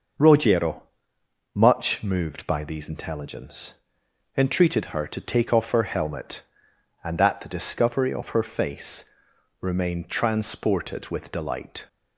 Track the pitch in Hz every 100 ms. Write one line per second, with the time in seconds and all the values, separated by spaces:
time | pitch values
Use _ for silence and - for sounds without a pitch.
0 | _ - 156 147 113 90 85 - _ _
1 | _ _ _ _ _ 101 113 - - -
2 | 101 92 80 73 - 76 73 80 76 78
3 | - 76 73 57 62 - - - _ _
4 | _ _ _ - 135 - 170 113 - 78
5 | 76 - - 120 117 117 - 117 104 95
6 | 76 71 - - _ _ _ _ _ _
7 | 85 85 98 - - 87 - - 120 -
8 | 131 127 - 117 110 - 80 73 - -
9 | - _ _ _ _ _ 92 90 90 87
10 | 85 - 117 110 104 - 113 95 - -
11 | - 82 - 87 78 64 - - - _
12 | _